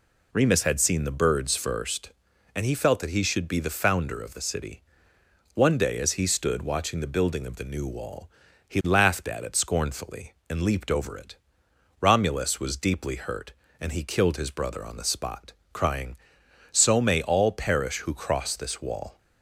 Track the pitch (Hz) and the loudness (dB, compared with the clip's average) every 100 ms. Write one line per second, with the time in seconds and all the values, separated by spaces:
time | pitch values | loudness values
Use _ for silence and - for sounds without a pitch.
0 | _ _ _ 104 127 90 80 73 - 82 | _ _ _ 2 4 4 2 0 2 0
1 | 71 67 82 73 65 - 65 57 - - | -2 2 2 2 -2 -4 -2 -4 -6 -8
2 | - _ _ _ _ - 117 139 151 127 | -10 _ _ _ _ -4 -2 2 4 4
3 | 82 98 95 98 85 87 78 - 101 92 | 0 0 0 -2 0 -2 -2 0 2 2
4 | 76 58 53 - - - 52 - _ _ | -2 -6 -10 -8 -6 -6 -10 -14 _ _
5 | _ _ _ _ _ - 143 147 82 58 | _ _ _ _ _ 4 4 4 0 0
6 | 73 - 92 - 69 62 71 76 - 80 | -2 0 0 0 0 -2 -2 -4 -2 -6
7 | 76 78 90 80 62 62 65 71 69 60 | -2 0 0 0 -8 -8 -8 -6 -6 -8
8 | 55 50 - _ _ _ _ - 87 98 | -10 -12 -16 _ _ _ _ -2 4 4
9 | 98 90 - 55 60 - - 85 73 - | 4 2 -6 -8 -4 -4 0 0 0 -4
10 | - - 82 _ _ 82 92 98 - 73 | -10 -12 -16 _ _ 0 2 0 0 -2
11 | 67 50 - - _ _ _ _ _ _ | -2 -10 -16 -20 _ _ _ _ _ _
12 | 95 113 92 69 62 - 67 67 95 90 | 4 6 4 0 -4 -4 -4 -2 0 0
13 | 78 73 - 52 - _ _ _ - 73 | -2 -6 -6 -8 -10 _ _ _ -6 -6
14 | 76 - 92 78 69 - 64 55 55 58 | -2 2 4 2 -6 -4 -6 -6 -12 -6
15 | - - 62 - - _ _ - 80 67 | -6 -4 -6 -8 -16 _ _ -2 0 0
16 | 64 65 _ _ _ _ - - - 113 | -8 -12 _ _ _ _ -4 2 6 6
17 | 117 85 - 90 107 - - 80 67 - | 6 4 4 4 4 2 0 0 0 -4
18 | - 73 - 69 - - - - 65 53 | -6 -6 -2 -2 -2 -6 -8 -8 -6 -6
19 | - _ _ _ | -8 _ _ _